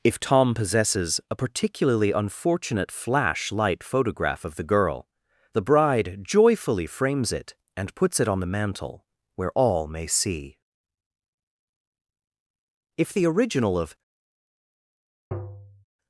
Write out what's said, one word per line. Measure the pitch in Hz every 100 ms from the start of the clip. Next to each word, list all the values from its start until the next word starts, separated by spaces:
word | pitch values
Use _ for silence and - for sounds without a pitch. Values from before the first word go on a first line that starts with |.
If | 120 -
Tom | - 135 127
possesses | 113 98 113 107 101 82 - _
a |
particularly | - 131 - 214 - 151 113 104
unfortunate | 104 104 - 170 170 - 104 92
flash | - - 139 110 - -
light | 98 107 82
photograph | - 131 123 80 78 71
of | 85
the | 78
girl, | 82 104 90 65 - _ _ _ _
the | 113
bride | 101 147 156 123 98 95
joyfully | 98 202 226 220 - 101 80
frames | - 131 143 113
it | 80 - _ _
and | - 98
puts | - 185 -
it | 107
on | 95
the | 90
mantel | 101 104 90 65 76 _ _ _
where | - 92
all | - 123 87 78
may | 80 80
see. | - 107 82 69 _ _ _ _ _ _ _ _ _ _ _ _ _ _ _ _ _ _ _ _ _ _ _ _ -
If | 160
the | 202 170
original | 165 247 139 107 90
of | 80 - _ _ _ _ _ _ _ _ _ _ _ _ _ 101 - - - - _ _